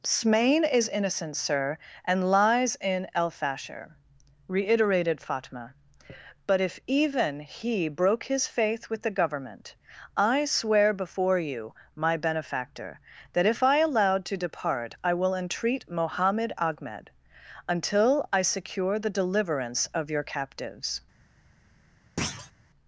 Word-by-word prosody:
"Smain 235 Hz, +7 st, +4 dB
is 245 Hz, -7 st, +3 dB
innocent, 180 Hz, -7 st, -2 dB
sir, 140 Hz, 0 st, -1 dB, 0.3 s
and 185 Hz, +1 st, +1 dB
lies 225 Hz, +5 st, +5 dB
in 190 Hz, -1 st, -1 dB
El 170 Hz, -1 st, +1 dB
Fasher," 145 Hz, +1 st, -7 dB, 0.5 s
reiterated 190 Hz, -, +2 dB
Fatma, 130 Hz, -1 st, -8 dB, 0.7 s
"but 190 Hz, -1 st, +4 dB
if 185 Hz, -2 st, -2 dB
even 270 Hz, -, +1 dB
he 205 Hz, +3 st, -3 dB
broke 185 Hz, +9 st, +1 dB
his 270 Hz, 0 st, 0 dB
faith 225 Hz, -1 st, -1 dB
with 225 Hz, -1 st, -5 dB
the 225 Hz, -3 st, -1 dB
Government, 150 Hz, -8 st, -3 dB, 0.4 s
I 250 Hz, +9 st, +3 dB
swear 215 Hz, -6 st, +4 dB
before 185 Hz, -1 st, 0 dB
you, 130 Hz, -10 st, -6 dB, 0.2 s
my 160 Hz, +2 st, 0 dB
benefactor, 160 Hz, -5 st, -4 dB, 0.3 s
that 175 Hz, -, +3 dB
if 225 Hz, +3 st, +2 dB
I 265 Hz, +3 st, +6 dB
allowed 210 Hz, -, +3 dB
to 195 Hz, -1 st, -5 dB
depart 120 Hz, -8 st, -4 dB
I 175 Hz, -1 st, +2 dB
will 185 Hz, +2 st, 0 dB
entreat 230 Hz, +8 st, -2 dB
Mohammed 185 Hz, +6 st, 0 dB
Ahmed 160 Hz, -2 st, -5 dB, 0.6 s
until 210 Hz, -, +3 dB
I 195 Hz, -, +5 dB
secure 190 Hz, +1 st, 0 dB
the 215 Hz, -2 st, -4 dB
deliverance 180 Hz, -, 0 dB
of 160 Hz, -2 st, -3 dB
your 150 Hz, -1 st, -1 dB
captives." 125 Hz, -, -6 dB
185 Hz, 120 wpm, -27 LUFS, 160-220 Hz, 0.7 s, I